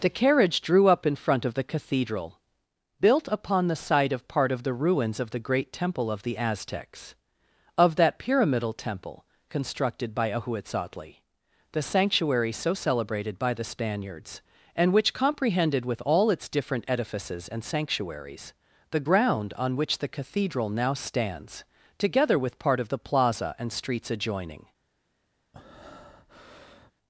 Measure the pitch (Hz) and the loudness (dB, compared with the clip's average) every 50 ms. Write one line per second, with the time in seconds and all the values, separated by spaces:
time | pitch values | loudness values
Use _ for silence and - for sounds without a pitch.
0 | - 175 - - 233 269 302 285 208 175 - - - - 170 196 196 196 180 - | 0 -2 0 2 4 4 6 6 4 4 2 -2 0 4 6 6 8 8 6 6
1 | - 156 147 - - - 139 123 - 123 113 139 127 - - 147 - - 143 131 | 4 0 0 0 0 0 0 2 0 -2 -2 -2 -4 -2 -4 -6 -2 0 0 0
2 | 123 110 110 95 82 85 - _ _ _ _ _ _ _ _ _ _ _ _ _ | 0 0 -2 -4 -4 -8 -12 _ _ _ _ _ _ _ _ _ _ _ _ _
3 | - 208 254 320 - - 214 - - - 202 185 180 175 160 - - - 156 143 | 6 6 6 6 2 -2 -4 -4 -2 0 2 2 4 2 0 -2 0 2 4 4
4 | 139 131 135 120 _ - - 156 135 127 135 123 127 139 123 120 143 170 185 151 | 4 2 0 -4 _ -2 2 2 2 2 2 0 -2 -4 -2 0 2 2 2 2
5 | 120 110 107 - 123 110 - 123 110 - 131 131 135 _ - - 175 180 180 - | 2 0 0 -2 -4 -4 -4 -8 -2 0 0 0 0 _ -4 -4 -4 -2 0 -2
6 | 120 110 107 101 - 120 110 107 120 113 107 - - - 101 85 - _ - - | -2 -2 -2 -4 -4 -6 -4 -2 -2 -2 -2 -4 -6 -8 -8 -10 -10 _ -18 -20
7 | - - - _ _ _ _ _ _ _ _ _ _ _ _ - 175 175 156 - | -20 -20 -20 _ _ _ _ _ _ _ _ _ _ _ _ 4 4 4 6 4
8 | 170 151 - _ - 240 269 277 226 156 131 120 120 113 110 - - 123 104 92 | 2 2 2 _ -4 0 2 4 4 4 2 2 0 -2 -6 -4 -6 -6 -6 -6
9 | - 82 - - _ _ _ _ _ _ - 143 135 - - - 139 123 - - | -8 -12 -14 -14 _ _ _ _ _ _ -6 -4 -4 -4 -4 -2 -4 -4 -2 -4
10 | 127 113 107 117 117 110 101 117 110 123 117 104 - - - 104 87 90 - 90 | -8 -4 -2 -2 -2 0 -2 -4 -4 -4 -6 -6 -6 -4 -4 -4 -4 -4 -10 -12
11 | 80 76 - _ _ _ _ _ _ _ _ _ _ _ - 156 143 - - 190 | -14 -14 -18 _ _ _ _ _ _ _ _ _ _ _ -6 -4 -4 0 2 2
12 | 196 202 - - 170 147 131 120 117 113 113 - - 160 190 - - 160 131 120 | 2 2 0 0 2 2 2 2 2 0 -2 -2 -2 -2 -2 0 0 0 0 0
13 | 110 101 110 104 101 107 95 - 131 123 120 113 113 - - - 117 110 104 104 | 0 -2 -2 -4 -2 -4 -4 -2 -2 -2 -2 -2 -6 -8 -4 -4 -4 -2 -2 -4
14 | 98 98 87 78 - - - - _ _ _ _ _ _ _ - 175 185 180 214 | -6 -8 -10 -12 -14 -16 -18 -18 _ _ _ _ _ _ _ 0 2 4 4 4
15 | 214 - - - 262 285 302 - 277 240 170 185 165 156 143 131 120 123 120 - | 2 2 -2 0 0 0 0 0 -2 0 2 2 2 2 2 0 0 -2 -4 -4
16 | - 139 156 180 214 233 185 - - - - 147 131 - 139 120 - - 127 117 | 0 2 4 4 4 2 0 -2 -4 -4 -4 -4 -2 0 -4 -4 -2 -2 -2 -2
17 | 113 - - 101 - - 92 87 87 - 113 113 - - - 151 156 - - - | -2 -4 -6 -8 -6 -6 -8 -8 -8 -8 -8 -8 -6 -4 -4 -4 -2 -4 -4 -6
18 | 101 87 76 73 71 71 71 - - - _ _ _ _ _ _ _ _ - 156 | -4 -6 -6 -10 -12 -12 -14 -14 -16 -20 _ _ _ _ _ _ _ _ -4 -2
19 | 135 143 180 202 247 247 147 113 104 101 - - 127 131 127 131 151 - - - | 2 4 4 4 4 2 0 0 -2 -6 -4 -4 -2 -2 0 -2 -2 -2 -2 -6
20 | - - - - 135 - - 208 202 180 - 135 113 104 104 113 123 131 139 - | -6 -6 -6 -8 -10 -4 -2 -2 -2 -2 -2 -2 -2 -2 0 0 0 0 0 -2
21 | - - - 127 113 101 90 76 73 - - - - _ _ _ _ _ _ _ | -6 -4 -2 -2 -2 -2 -4 -8 -12 -16 -18 -20 -20 _ _ _ _ _ _ _
22 | - 190 147 254 294 262 202 143 127 123 - _ - 147 131 123 120 107 143 127 | -4 2 2 2 4 4 2 2 2 -2 -4 _ 0 0 0 0 0 -4 -4 -8
23 | _ - 143 135 127 120 110 - 98 80 - - 120 117 - - - - 127 113 | _ 0 2 4 4 4 2 0 -4 -6 -6 -6 -8 -8 -8 -8 -6 -4 -4 -4
24 | - - 120 107 - 117 104 95 90 82 76 - - _ _ _ _ _ _ _ | -4 -6 -6 -4 -4 -4 -4 -4 -6 -10 -12 -16 -18 _ _ _ _ _ _ _
25 | _ _ _ _ _ _ _ _ _ _ _ - - - - - - - - - | _ _ _ _ _ _ _ _ _ _ _ -20 -20 -20 -20 -20 -20 -20 -20 -20
26 | - - - - _ _ - - - - - - - - - - - _ _ _ | -20 -20 -20 -20 _ _ -20 -20 -20 -20 -20 -20 -20 -20 -20 -20 -20 _ _ _
27 | _ | _